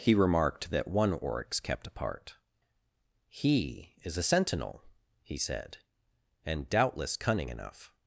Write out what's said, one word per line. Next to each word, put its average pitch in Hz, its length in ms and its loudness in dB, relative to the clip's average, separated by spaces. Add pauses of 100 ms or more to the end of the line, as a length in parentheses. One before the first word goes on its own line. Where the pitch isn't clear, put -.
He 110 140 6
remarked 87 560 4
that 76 160 0
one 101 260 2
oryx 60 460 -4
kept - 280 -4
apart. - 520 -8 (880)
"He 104 720 -2
is 82 140 -8
a 85 80 0
sentinel," 82 580 0 (400)
he - 140 -8
said, - 400 -6 (720)
"and 78 240 -6
doubtless 104 480 0
cunning 90 320 -2
enough. 53 440 -12 (160)